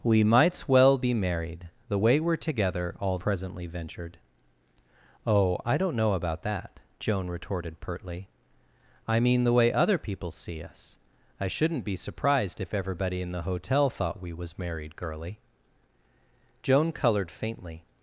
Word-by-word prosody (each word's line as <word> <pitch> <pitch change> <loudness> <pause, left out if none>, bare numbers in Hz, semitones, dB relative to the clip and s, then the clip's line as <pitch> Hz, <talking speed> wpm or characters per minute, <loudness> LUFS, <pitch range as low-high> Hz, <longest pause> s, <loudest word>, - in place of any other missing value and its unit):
"We 110 -2 +5
might's 125 +14 +5
well 135 0 +8
be 125 -1 0
married, 85 -4 -3 0.2
the 100 -4 0
way 115 +7 +5
we're 165 +1 +1
together 95 - -2
all 95 -2 -1
presently 90 -2 -3
ventured. 85 0 -9 1.1
"Oh, 95 -4 +3
I 120 - +2
don't 185 -6 0
know 110 -2 +2
about 85 -3 -3
that," 105 -4 -5 0.2
Joan 95 -4 -1
retorted 85 -1 -6
pertly. 90 +1 -8 0.8
"I 115 +1 +3
mean, 125 0 +4
the 120 - +4
way 120 -1 +6
other 205 -3 +4
people 100 - -7
see 80 0 -7
us. - - -11 0.4
I 100 - -2
shouldn't 155 - 0
be 100 -3 -2
surprised 125 +2 0
if 95 -1 -6
everybody 95 -2 -2
in 90 -1 -5
the 90 -1 -5
hotel 95 - +1
thought 105 - -4
we 85 -2 -8
was 85 +1 -9
married, 80 -3 -6
girlie." 85 +4 -7 1.2
Joan 145 +5 +4
coloured 105 - +1
faintly... 85 -7 -8
95 Hz, 155 wpm, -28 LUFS, 85-120 Hz, 1.2 s, well